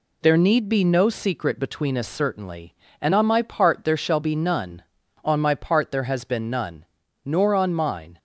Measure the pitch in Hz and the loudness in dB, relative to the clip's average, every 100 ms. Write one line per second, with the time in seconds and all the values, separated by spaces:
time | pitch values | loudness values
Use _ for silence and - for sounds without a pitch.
0 | _ _ 160 165 185 240 202 220 180 175 | _ _ 4 4 4 2 2 2 4 4
1 | 214 - 202 170 143 117 131 - 143 127 | 2 0 -4 -2 -4 -2 -6 -4 -2 -2
2 | 113 - 139 - 95 87 85 _ _ _ | -6 -4 -4 -4 -12 -12 -16 _ _ _
3 | 151 196 220 226 233 - 180 - - 156 | 0 2 2 0 -2 2 2 2 0 -2
4 | - 156 156 156 170 156 90 87 _ _ | 0 0 0 -2 0 -2 -4 -12 _ _
5 | _ _ - 151 151 143 - 160 139 135 | _ _ -2 0 0 -2 0 0 0 -4
6 | 127 131 - 117 113 127 95 80 - _ | -2 -6 -2 -4 -2 -4 -6 -10 -20 _
7 | _ _ 135 160 208 202 185 170 151 90 | _ _ -4 0 2 2 0 0 -2 -4
8 | 80 90 | -10 -20